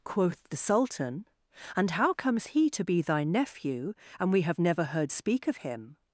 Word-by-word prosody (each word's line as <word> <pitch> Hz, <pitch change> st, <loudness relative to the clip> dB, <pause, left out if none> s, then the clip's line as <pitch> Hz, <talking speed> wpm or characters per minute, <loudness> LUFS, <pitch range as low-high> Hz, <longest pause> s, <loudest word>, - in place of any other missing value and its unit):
Quoth 180 Hz, -4 st, -1 dB
the 155 Hz, -, -6 dB
Sultan, 195 Hz, -, 0 dB, 0.5 s
"And 185 Hz, 0 st, +2 dB
how 345 Hz, -, +4 dB
comes 255 Hz, -, -1 dB
he 310 Hz, +1 st, +4 dB
to 200 Hz, -, -2 dB
be 175 Hz, -2 st, +2 dB
thy 155 Hz, -2 st, +1 dB
nephew 155 Hz, -, -2 dB, 0.3 s
and 185 Hz, +1 st, +2 dB
we 195 Hz, -, +6 dB
have 170 Hz, +1 st, -1 dB
never 170 Hz, 0 st, +3 dB
heard 150 Hz, -2 st, -2 dB
speak 250 Hz, -, -1 dB
of 305 Hz, -, 0 dB
him?" 120 Hz, +1 st, -10 dB
175 Hz, 185 wpm, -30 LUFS, 150-215 Hz, 0.5 s, we